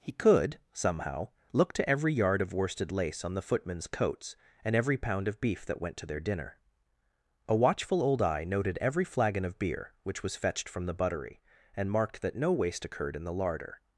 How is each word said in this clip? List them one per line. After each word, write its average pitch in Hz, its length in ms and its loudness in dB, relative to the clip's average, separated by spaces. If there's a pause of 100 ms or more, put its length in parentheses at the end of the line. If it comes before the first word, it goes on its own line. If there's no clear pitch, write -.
He - 100 -8
could, 156 480 4 (120)
somehow, 80 580 -2 (220)
look - 220 4
to - 160 0
every 151 240 2
yard 98 280 4
of 92 120 -2
worsted 92 380 -2
lace 90 340 -2
on 87 80 -2
the 95 80 -2
footmen's 90 460 -2
coats, - 500 -4 (260)
and 113 120 0
every 127 220 2
pound 98 300 -2
of 101 140 -4
beef 110 240 -2
that - 160 -4
went 87 160 -6
to - 80 -12
their 76 160 -6
dinner. 87 360 -4 (920)
A 110 60 4
watchful 156 460 2
old 131 200 2
eye 80 240 2
noted 95 340 0
every 151 260 0
flagon 104 380 2
of 90 160 -4
beer 85 340 -2 (100)
which - 200 -4
was 95 140 -4
fetched - 320 -2
from 90 160 -6
the 90 80 -2
buttery, 87 480 -2 (340)
and 98 160 -2
marked 110 300 0
that 92 140 -2
no 151 180 0
waste 92 320 0
occurred 71 300 -4
in 78 100 -6
the 85 80 -4
larder. 87 480 -4 (160)